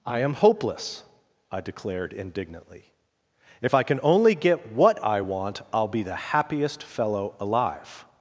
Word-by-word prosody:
"I 120 Hz, 0 st, -3 dB
am 140 Hz, +3 st, 0 dB
hopeless," 215 Hz, +7 st, +2 dB, 0.5 s
I -, -, -6 dB
declared 90 Hz, -1 st, -8 dB
indignantly. 95 Hz, -3 st, -12 dB, 0.7 s
"If 125 Hz, +3 st, -1 dB
I 135 Hz, -2 st, +6 dB
can 135 Hz, +1 st, -1 dB
only 205 Hz, +9 st, +6 dB
get 170 Hz, -, +1 dB
what 210 Hz, -, +5 dB
I 105 Hz, -1 st, +1 dB
want 95 Hz, +1 st, -5 dB
I'll 110 Hz, -1 st, +1 dB
be 110 Hz, 0 st, -3 dB
the 95 Hz, -2 st, -8 dB
happiest 150 Hz, +2 st, -1 dB
fellow 105 Hz, -8 st, -4 dB
alive!" 110 Hz, +5 st, -3 dB
120 Hz, 145 wpm, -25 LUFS, 100-150 Hz, 0.7 s, I